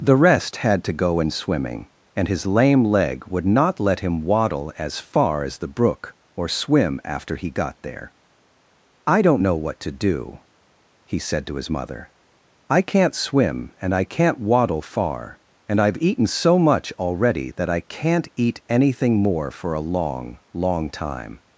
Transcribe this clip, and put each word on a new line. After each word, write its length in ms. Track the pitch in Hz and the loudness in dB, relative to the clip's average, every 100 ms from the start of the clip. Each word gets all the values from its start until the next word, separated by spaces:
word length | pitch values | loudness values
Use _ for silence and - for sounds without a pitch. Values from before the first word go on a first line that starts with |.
The 120 | 107 | 6
rest 400 | 135 175 131 - - | 6 6 4 0 -2
had 260 | 117 98 | 2 2
to 80 | - | 0
go 260 | 80 90 85 | 0 0 2
in 100 | 80 | 0
swimming, 600 | - - 78 64 57 - _ _ | -2 -4 -2 -2 -8 -12 _ _
and 120 | - 92 | -4 -2
his 200 | 92 98 | -2 0
lame 360 | 101 135 139 | 2 4 4
leg 420 | 110 104 78 65 - | 4 4 2 -4 -6
would 180 | 90 | -2
not 340 | 90 117 170 - | 2 2 2 0
let 200 | 101 87 | 0 0
him 240 | 92 82 | -2 -2
waddle 500 | 80 107 110 71 76 - | 0 2 2 -2 -8 -8
as 200 | 76 - | -8 -8
far 440 | - 151 113 76 | -2 0 0 0
as 160 | 69 - | -4 -6
the 80 | 73 | -8
brook, 480 | 69 117 - - _ _ | 0 0 0 -12 _ _
or 140 | - 87 | -8 -4
swim 500 | - - 147 90 67 | -4 2 2 2 -2
after 300 | - 69 - | -6 -8 -6
he 160 | 80 87 | -6 -4
got 260 | - 76 - | -4 -6 -6
there. 280 | 73 64 - _ _ _ _ _ _ _ _ _ | -12 -12 -16 _ _ _ _ _ _ _ _ _
"I 160 | - 180 | 0 4
don't 220 | 185 127 | 4 4
know 160 | 95 80 | 2 0
what 200 | 78 - | -4 -6
to 100 | 82 | -10
do," 480 | 69 101 76 55 - _ _ _ _ _ _ | -2 0 0 -6 -14 _ _ _ _ _ _
he 160 | _ 85 | _ -6
said 260 | - 78 71 | -4 -6 -4
to 80 | 69 | -8
his 140 | 65 | -4
mother. 440 | 76 64 60 - _ _ _ _ _ _ | -6 -6 -12 -14 _ _ _ _ _ _
"I 100 | 156 | 0
can't 340 | 185 196 180 | 2 2 2
swim 600 | - - 135 98 64 62 _ | 0 0 2 2 -2 -8 _
and 120 | 92 | -2
I 120 | 92 92 | 0 -2
can't 340 | - 170 - | 0 0 0
waddle 420 | 104 123 117 78 | 2 2 2 -2
far, 560 | - - 87 64 58 - _ _ - | -4 -4 -2 -4 -10 -18 _ _ -2
and 140 | 107 | 2
I've 200 | 104 92 | 2 2
eaten 260 | 170 - 107 | -2 0 -2
so 300 | - 170 180 | 2 2 4
much 360 | 156 107 - | 4 2 -2
already 580 | - 90 90 120 82 65 - | -6 -4 0 0 0 -6 -4
that 120 | 85 | -2
I 120 | 85 | -2
can't 480 | - - 156 170 - - | -4 -4 0 0 -2 -2
eat 240 | 120 - - | -2 -2 -2
anything 480 | 120 139 127 127 107 | 2 2 2 2 2
more 340 | 101 82 69 | 2 0 -4
for 220 | - 87 | -6 -4
a 160 | 78 78 | -4 -2
long, 500 | 90 78 64 60 64 _ | -2 -2 -6 -10 -16 _
long 380 | 85 90 87 76 | -4 -2 0 -4
time." 500 | - 76 64 55 53 _ | -6 -8 -8 -12 -16 _